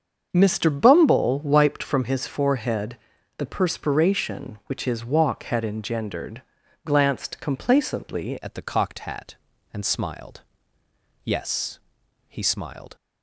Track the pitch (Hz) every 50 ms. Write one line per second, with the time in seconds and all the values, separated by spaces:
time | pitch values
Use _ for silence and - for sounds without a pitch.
0 | _ _ _ _ _ _ - 180 196 190 - - - 160 143 143 - 240 285 359
1 | 339 220 143 120 - 117 131 143 151 143 139 151 147 147 - - - - - 135
2 | 120 113 135 131 - - - - 143 139 139 120 107 120 113 104 104 120 123 _
3 | _ _ _ _ _ _ _ - 143 - - - 185 160 - - - 156 139 151
4 | 160 185 196 - - - 101 101 95 - 107 - _ _ 131 - - 131 120 113
5 | 113 117 139 160 160 135 104 - - - - 117 110 107 104 110 101 - 117 113
6 | 110 104 90 85 69 67 110 127 _ _ _ _ _ _ _ _ _ - 143 147
7 | 143 139 131 - - - - - - 151 139 - - - 254 294 - - - 101
8 | - - 98 87 82 113 143 - - - _ 95 85 - - 113 101 - - -
9 | - 85 67 - - - - _ _ _ _ _ _ _ - 101 101 - - -
10 | 101 82 76 - - - - - _ _ _ _ _ _ _ _ _ _ _ _
11 | _ _ _ _ _ 110 98 73 - - - - - - - _ _ _ _ _
12 | _ _ _ _ _ _ - - 101 - - 104 85 69 - 50 50 - - _
13 | _ _ _ _